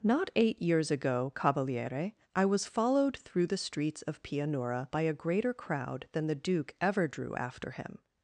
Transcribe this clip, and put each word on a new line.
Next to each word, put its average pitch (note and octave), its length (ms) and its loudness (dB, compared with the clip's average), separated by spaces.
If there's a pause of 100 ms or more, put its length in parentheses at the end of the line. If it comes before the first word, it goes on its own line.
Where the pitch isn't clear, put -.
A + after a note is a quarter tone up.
Not C4 320 2
eight A3+ 260 4
years E3 280 4
ago, C3+ 460 0
cavaliere, C3+ 760 0 (220)
I F#3+ 100 4
was G3 200 2
followed C4+ 520 2
through - 300 0
the F#3+ 100 -2
streets - 460 -4
of - 200 -8
Pianura C3+ 680 -2
by D#3 100 0
a D#3+ 120 2
greater G3+ 400 0
crowd C3 600 -6
than D#3 140 0
the D#3 80 0
Duke D#3+ 440 -2
ever F#3 280 2
drew B2+ 280 -6
after - 360 -6
him! - 280 -10 (240)